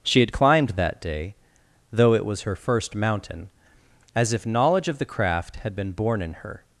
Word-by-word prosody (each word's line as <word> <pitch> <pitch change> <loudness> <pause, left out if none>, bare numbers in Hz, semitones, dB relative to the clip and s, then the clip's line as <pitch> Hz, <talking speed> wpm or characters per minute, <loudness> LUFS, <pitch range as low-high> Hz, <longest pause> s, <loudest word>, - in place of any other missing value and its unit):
She 130 - +6
had 115 -2 +1
climbed 140 -1 +5
that 90 -5 -2
day, 80 +4 -7 0.6
though 115 +1 +6
it 110 - +2
was 105 -2 -5
her 100 -3 -4
first 115 +1 -2
mountain, 105 -4 -4 0.6
as 115 0 +2
if 115 0 -3
knowledge 160 +12 +3
of 165 -4 -3
the - - -5
craft 85 -6 -2
had 110 -3 -8
been 95 -1 -6
born 110 +2 -1
in 80 -2 -7
her. - - -14
110 Hz, 195 wpm, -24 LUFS, 95-120 Hz, 0.6 s, She